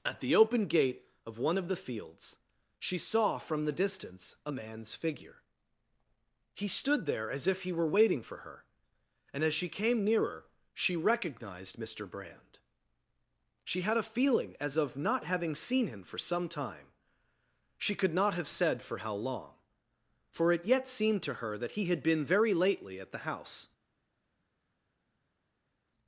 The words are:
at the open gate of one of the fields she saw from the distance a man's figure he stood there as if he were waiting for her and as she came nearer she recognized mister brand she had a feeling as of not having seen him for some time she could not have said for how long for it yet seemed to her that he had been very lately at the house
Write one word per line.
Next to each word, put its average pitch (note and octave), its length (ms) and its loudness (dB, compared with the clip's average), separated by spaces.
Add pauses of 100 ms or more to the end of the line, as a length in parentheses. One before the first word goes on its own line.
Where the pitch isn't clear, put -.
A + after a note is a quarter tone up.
at B2 160 -6
the B2+ 160 2
open A3 300 6
gate C#3 400 0 (220)
of A2 100 -12
one D#3 220 0
of F3 80 -6
the F3 80 0
fields F#2+ 640 -10 (400)
she - 180 0
saw F#3+ 400 4
from D3+ 280 -4
the D3+ 60 0
distance - 640 -2 (120)
a D3+ 40 -4
man's A2 460 -6
figure - 480 -8 (1120)
he G3+ 140 -2
stood B3+ 360 6
there A2+ 280 -2
as C#3 160 0
if F3+ 160 -2
he F3+ 80 -4
were E3 240 0
waiting G3 260 4
for F#2+ 180 -10
her - 280 -16 (680)
and C#3 100 -4
as D#3 120 2
she F#3 160 2
came A3 340 0
nearer E3+ 440 0 (260)
she F3+ 240 0
recognized A#2 800 -4
mister A2 280 -6
brand F#2 540 -14 (1040)
she - 180 -2
had G#3+ 140 0
a G#3+ 160 -2
feeling G3+ 480 0
as C#3+ 160 -2
of C3+ 220 0
not G#3 260 -2
having E3 300 -2
seen B3 340 4
him G2+ 160 -10
for - 140 -10
some F3 320 0
time F#2+ 380 -6 (880)
she - 180 0
could F3+ 160 0
not F#3+ 220 2
have E3+ 140 -4
said D3 340 4
for A2 160 -8
how G#2 180 -4
long G#2+ 380 -6 (760)
for E3+ 220 2
it E3+ 140 0
yet B3+ 220 2
seemed G#3+ 340 4
to B2+ 140 -2
her G#2+ 200 -4
that A2+ 160 -4
he G3+ 140 -2
had D#3+ 180 0
been D#3 220 2
very G#3 260 2
lately E3 480 0
at F#2+ 120 -12
the A2+ 140 -8
house G#2 420 -4 (2500)